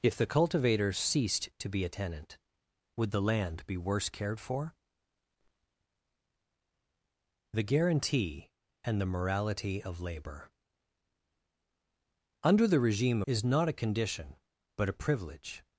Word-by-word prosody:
If - - +3
the - - +3
cultivator 130 - +3
ceased - - +2
to - - -5
be 95 -2 -1
a - - -4
tenant, 85 -5 -8 0.6
would 115 -3 -1
the 100 - 0
land 100 -6 -1
be 95 - -4
worse 95 +2 -1
cared 105 +2 -5
for? 140 +8 -5 2.8
"The 110 - +1
guarantee 140 - +1 0.3
and 110 -4 -1
the 100 - 0
morality 95 +2 -2
of 90 -2 -9
labor." 85 -4 -10 1.9
Under 205 +9 +7
the 175 -9 +5
regime 120 -1 +2
is 120 -5 0
not 145 +7 +3
a 155 - +1
condition, 105 - -3 0.4
but 105 - +1
a 95 - -1
privilege. 110 - -4
105 Hz, 120 wpm, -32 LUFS, 95-130 Hz, 2.8 s, Under